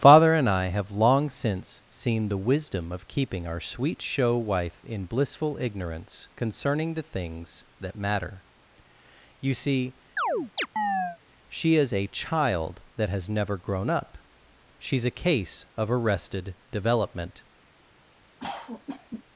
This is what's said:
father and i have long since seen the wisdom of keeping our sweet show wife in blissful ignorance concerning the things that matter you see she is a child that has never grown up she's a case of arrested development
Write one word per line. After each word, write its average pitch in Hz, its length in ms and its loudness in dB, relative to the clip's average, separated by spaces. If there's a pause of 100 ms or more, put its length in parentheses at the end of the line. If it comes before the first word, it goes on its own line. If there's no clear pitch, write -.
father 160 320 10
and 147 160 4
i 92 200 2
have 98 200 -2
long 123 400 4
since - 580 -4
seen 110 420 -2
the 101 80 0
wisdom 98 540 0
of 90 160 -8
keeping 95 380 -4
our 85 140 -4
sweet - 420 -4
show 120 340 2
wife 98 480 0
in 104 220 -6
blissful 143 560 -2
ignorance 92 720 -6
concerning 147 600 -2
the 156 80 -6
things 82 640 -8 (140)
that 92 160 -8
matter 101 460 -4 (1000)
you 135 120 0
see 131 400 0 (1600)
she 160 260 0
is 143 180 2
a 98 140 0
child 104 760 -2 (160)
that 107 140 0
has 92 180 -4
never 104 300 0
grown 98 320 -2
up - 260 -4 (640)
she's 123 260 0
a 123 60 2
case - 560 -2 (100)
of 110 140 -2
arrested 101 640 -2 (160)
development 101 720 -2 (1900)